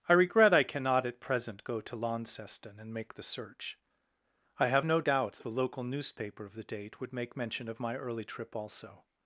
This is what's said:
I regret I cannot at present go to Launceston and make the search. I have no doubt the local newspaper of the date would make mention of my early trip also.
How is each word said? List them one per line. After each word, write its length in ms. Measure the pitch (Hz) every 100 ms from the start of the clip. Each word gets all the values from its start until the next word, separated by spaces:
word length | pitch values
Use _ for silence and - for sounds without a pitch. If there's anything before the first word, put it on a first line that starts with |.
| -
I 40 |
regret 400 | 175 180 220 214
I 100 | 170
cannot 420 | 135 143 131 127
at 140 | 123 -
present 440 | - 127 117 101
go 160 | - 117
to 160 | -
Launceston 840 | 113 117 117 113 - 104 - 107 101
and 140 | 110
make 200 | 113 110
the 100 | -
search. 540 | - - 107 - - - _ _ _ _ _ _ _ -
I 100 | 127
have 180 | 135
no 180 | 160 165
doubt 340 | 151 139 110
the 160 | - 120
local 340 | 117 131 -
newspaper 640 | 123 139 139 - 107 -
of 100 | 101
the 80 | 107
date 380 | 104 104 104 -
would 120 | 123
make 220 | 127 120
mention 320 | - 117 - 117
of 120 | 113
my 180 | 117 127
early 280 | 131 117
trip 300 | 107 - 113
also. 500 | 113 107 - 107 98 _ _